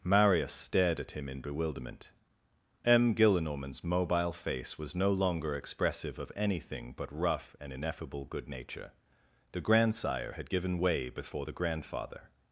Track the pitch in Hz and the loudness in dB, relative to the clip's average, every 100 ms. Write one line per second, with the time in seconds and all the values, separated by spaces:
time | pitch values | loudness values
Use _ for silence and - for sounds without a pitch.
0 | 90 101 104 87 69 - - 98 90 78 | 4 6 6 4 2 -2 0 2 2 0
1 | 71 76 69 67 73 71 80 69 62 53 | -4 -6 -6 -6 -6 -2 -2 -2 -8 -10
2 | - _ _ _ _ _ _ _ 117 120 | -18 _ _ _ _ _ _ _ 4 6
3 | 120 104 110 92 78 71 69 67 85 90 | 6 6 6 6 2 -4 -6 -6 0 0
4 | 87 85 87 82 - 65 64 - 76 87 | 2 2 0 -4 -6 -4 -6 -6 -6 0
5 | 98 95 95 85 78 71 - - 87 - | 2 4 2 2 -2 -4 -4 0 0 0
6 | 76 69 71 - 104 90 - 64 60 65 | -6 -6 -8 -2 -2 -2 -4 -10 -10 -8
7 | 71 73 85 76 - - 71 65 78 - | -8 -2 0 0 -6 -14 -10 -4 -4 -4
8 | 71 71 69 73 64 65 - - 50 _ | -6 -6 -6 -8 -6 -10 -10 -12 -14 _
9 | _ _ _ _ _ 90 82 110 113 107 | _ _ _ _ _ -6 2 4 4 2
10 | 76 64 58 - 73 92 90 87 90 78 | 0 -2 -4 -8 -2 0 0 2 2 2
11 | 64 64 71 73 69 73 85 80 - 62 | -2 -8 -6 -6 -6 -2 -2 -2 -4 -8
12 | 55 - - _ _ | -8 -12 -16 _ _